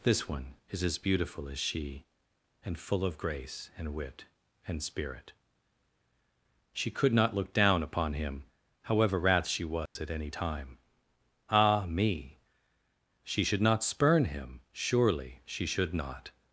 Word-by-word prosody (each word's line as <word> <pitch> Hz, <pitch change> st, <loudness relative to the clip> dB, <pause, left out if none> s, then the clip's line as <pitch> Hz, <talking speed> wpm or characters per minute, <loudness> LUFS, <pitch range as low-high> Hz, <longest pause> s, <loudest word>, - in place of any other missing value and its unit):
This -, -, +3 dB
one 70 Hz, -1 st, -8 dB, 0.2 s
is 95 Hz, -2 st, -4 dB
as 85 Hz, -3 st, +1 dB
beautiful 90 Hz, -6 st, -1 dB
as 70 Hz, 0 st, -8 dB
she 70 Hz, -3 st, -3 dB, 0.6 s
and -, -, -5 dB
full 95 Hz, -1 st, -2 dB
of 85 Hz, -5 st, -3 dB
grace, 70 Hz, -4 st, -6 dB
and 80 Hz, -2 st, -7 dB
wit, 75 Hz, -4 st, -9 dB, 0.4 s
and 80 Hz, -4 st, -5 dB
spirit. -, -, -7 dB, 1.4 s
She -, -, -2 dB
could 135 Hz, -, +3 dB
not 115 Hz, 0 st, +4 dB
look 100 Hz, -1 st, -3 dB
down 100 Hz, -4 st, +6 dB
upon 80 Hz, 0 st, -2 dB
him, 70 Hz, -2 st, -5 dB, 0.4 s
however 110 Hz, -4 st, +3 dB
wrath 90 Hz, -1 st, +4 dB
she -, -, 0 dB
was 80 Hz, -1 st, -5 dB
at 80 Hz, +1 st, -6 dB
any 80 Hz, -2 st, -5 dB
time. 75 Hz, -5 st, -6 dB, 0.7 s
Ah 105 Hz, -1 st, +6 dB
me! 85 Hz, -, -1 dB, 0.9 s
She -, -, 0 dB
should 100 Hz, -, +1 dB
not 110 Hz, 0 st, +5 dB
spurn 145 Hz, +6 st, +5 dB
him, 65 Hz, -, -9 dB
surely 80 Hz, -, +1 dB
she -, -, -4 dB
should 90 Hz, -3 st, 0 dB
not!" 70 Hz, -6 st, -6 dB
85 Hz, 145 wpm, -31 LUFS, 70-100 Hz, 1.4 s, down